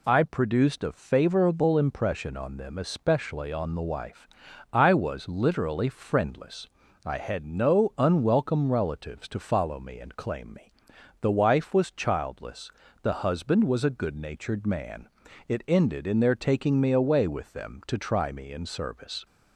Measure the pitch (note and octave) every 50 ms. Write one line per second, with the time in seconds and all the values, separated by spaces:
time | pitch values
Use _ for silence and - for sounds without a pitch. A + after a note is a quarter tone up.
0 | _ A#2+ A#2+ C#3+ D#3+ - - - B2+ G#2+ A#2 B2 C3 D3 - - - D#2 - -
1 | - - C3+ C3 D3+ F3 F3+ F#3+ F#3 F3+ E3+ E3 D#3+ E3 D#3+ D3+ D3 C#3+ - -
2 | A#2 G2+ E2 - - E2 C2+ C2+ C2+ C2+ C2+ C2+ C2 C#2 D2+ F#2+ F2+ - - -
3 | _ E3 D#3+ D3 - - - D2+ D2 D2 D2+ D#2+ E2 E2 E2 E2+ E2 E2 D#2 C#2
4 | A#1 - - - - _ - - - - - - - _ - A#2 C#3 F3 F#3+ C#3+
5 | F2+ D2 C#2 C2 - - F2 F#2 A2 D3+ F3+ - F#2 D#2+ D2+ D#2+ A2 C3+ - -
6 | - - - C3+ F2+ C#2 B1+ A#1 A1 - - - - _ _ _ _ _ _ _
7 | _ D#2+ D2 - - - G#2 F2 D2 D2+ D#2+ F2+ A2+ C#3 E3+ G3 A3 - _ -
8 | B2+ D#3 F3+ E3 A#2 A2 A2+ C#3 - - D#3+ D3+ C#3+ C3+ B2+ A#2 G2+ E2 D2 -
9 | - D2+ C2+ C#2 - - - G2 - - A#2 G2+ F2+ D#2 D2 C#2 C2 C2 B1+ A#1+
10 | B1 - - - - - E2 C2 A#1+ A1 A1 - - _ _ _ _ - - -
11 | - - _ _ - G#2+ G#2 G2+ G#2 A2 B2+ D3+ - - - F#3+ F3+ - _ -
12 | - B2 G2 D#2+ C#2+ C2+ C2 - B1+ A#1+ - - - - _ _ - - _ _
13 | _ A2 F#2 - - F#2+ F2+ E2+ - - E3 G#3+ A3+ C#3 B2+ A#2+ B2+ D3 B2+ -
14 | - D#2+ D2 D2 D#2 D2+ D#2 - - - A2 G#2 G#2+ G#2 F#2+ D#2 B1+ A#1 G#1 A1+
15 | A#1 _ _ _ _ - - - - - A#2 A#2+ - - E3 F#3+ E3+ A2 D2+ C#2+
16 | D2 F#2 G#2+ A2 A#2 B2 B2+ - - C#3 C3+ C3 - D3 C#3 C3+ C3+ C3 C3 C3
17 | C3 C3+ D3+ D3 G#2+ E2+ C#2+ C2+ - - _ C#2+ A1 A1+ A#1+ - - - - G#2
18 | - - A2+ G2 D#2+ C#2+ C#2 C2+ C2+ C#2 C#2+ D#2 E2+ - - - E2 B1 A#1+ -
19 | - - - - - _ _ _ _ _ _